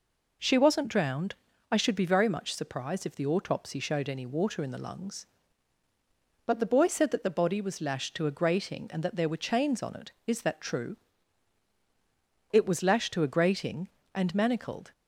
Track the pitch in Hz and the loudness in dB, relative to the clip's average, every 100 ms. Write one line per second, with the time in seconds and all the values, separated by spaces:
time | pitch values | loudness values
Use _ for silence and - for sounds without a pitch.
0 | _ _ _ _ - 262 294 311 285 214 | _ _ _ _ 2 6 6 4 0 0
1 | 143 135 190 - _ _ _ 214 - 202 | 0 -2 -6 -8 _ _ _ 0 2 0
2 | 175 185 220 170 - - - 135 131 190 | 2 4 4 0 -6 -8 -8 -8 -6 -6
3 | 156 - 139 175 - 151 - 139 - 147 | -6 -4 0 0 0 -4 -2 -8 -2 -2
4 | 139 131 123 147 208 - 139 127 131 147 | -2 -6 -6 -2 -2 -2 -6 -6 -10 -10
5 | 196 - - _ _ _ _ _ _ _ | -12 -12 -18 _ _ _ _ _ _ _
6 | _ _ _ _ - 226 214 254 349 - | _ _ _ _ -4 -2 4 4 4 4
7 | 311 240 190 175 170 208 196 - 151 135 | 0 2 -2 0 0 0 -4 -4 -4 -4
8 | - - 156 139 170 180 - - 147 160 | -6 -4 -4 0 2 2 -2 -10 -8 -6
9 | 160 170 160 160 - 233 294 254 117 - | -4 -2 -2 -2 -2 0 0 -2 -4 -10
10 | - _ - 233 160 - - 139 120 214 | -16 _ -6 -2 -2 -4 -6 -6 -6 -12
11 | _ _ _ _ _ _ _ _ _ _ | _ _ _ _ _ _ _ _ _ _
12 | _ _ _ _ _ 214 - 170 180 226 | _ _ _ _ _ 4 4 0 4 2
13 | - - 147 170 175 196 - 147 185 _ | 2 -2 0 4 4 2 -4 -6 -10 _
14 | _ - 185 196 226 247 - - - _ | _ -2 0 2 0 0 -6 -10 -14 _